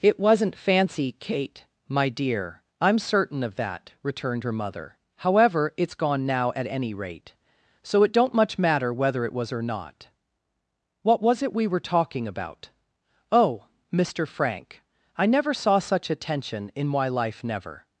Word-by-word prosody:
'It 205 0 +5
wasn't 215 0 +4
fancy, 185 -8 +2
Kate, 140 - -6 0.2
my 140 0 +1
dear, 115 -10 -4 0.2
I'm 190 +5 +5
certain 195 - 0
of 115 -5 -5
that,' 100 -7 -6
returned 130 -4 -4
her 120 - -3
mother. 105 -4 -7 0.2
'However, 185 -5 +4
it's 175 -2 -1
gone 145 -4 -1
now 125 -2 +1
at 130 -2 -4
any 130 -3 -4
rate, 95 -6 -10 0.5
so 205 - +3
it 210 - +6
don't 240 +1 +4
much 220 -1 +3
matter 150 -9 +2
whether 130 0 0
it 115 - -6
was 120 -3 -4
or 120 - -4
not. 115 -4 -7 1.0
What 225 0 +4
was 240 +4 +3
it 270 - -2
we 225 -1 +1
were 180 -3 0
talking 165 -9 -1
about? 100 - -10 0.6
Oh! - - +4 0.3
Mister 175 -2 0
Frank. 145 - -4 0.4
I 190 +3 +3
never 290 +5 +3
saw 205 -6 +3
such 185 -2 -1
attention 140 -10 -5
in 145 +1 -3
MY 140 -2 0
life, 120 -3 -3
never. 110 -5 -7
140 Hz, 165 wpm, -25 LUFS, 120-195 Hz, 1.0 s, it